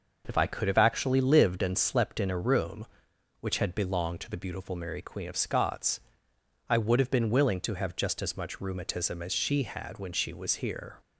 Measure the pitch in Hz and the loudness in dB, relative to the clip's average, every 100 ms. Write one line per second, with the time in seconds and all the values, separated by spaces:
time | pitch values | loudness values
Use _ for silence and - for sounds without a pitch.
0 | _ _ - - 82 - 98 98 110 - | _ _ -4 0 0 0 2 4 4 2
1 | 135 131 127 156 101 92 92 92 - 127 | 0 2 6 6 6 4 -2 0 0 0
2 | 107 - 98 90 104 131 85 90 113 _ | 0 0 -2 0 2 2 0 -8 -12 _
3 | _ _ _ _ - - 101 104 92 92 | _ _ _ _ -4 0 0 0 0 0
4 | 85 85 - 87 92 87 - 87 85 87 | 0 -4 -6 -6 -4 -6 -6 -6 -4 -6
5 | - 104 87 - - 127 95 - - - | -6 -8 -6 -4 0 2 0 0 -4 -4
6 | _ _ _ _ _ _ _ 117 107 120 | _ _ _ _ _ _ _ 2 4 4
7 | 131 127 113 123 139 92 - 92 95 - | 4 2 4 4 4 2 -2 -2 -4 -2
8 | 98 - 95 - 87 - 95 90 87 90 | -2 -2 -4 -4 -6 -4 -4 -4 -4 -4
9 | - 85 87 - - 143 - - 80 - | -4 -4 -4 -4 0 0 -2 -6 -8 -8
10 | 95 90 - 87 92 - 113 - - - | -6 -4 -4 -4 -4 -2 -4 -6 -10 -16
11 | _ | _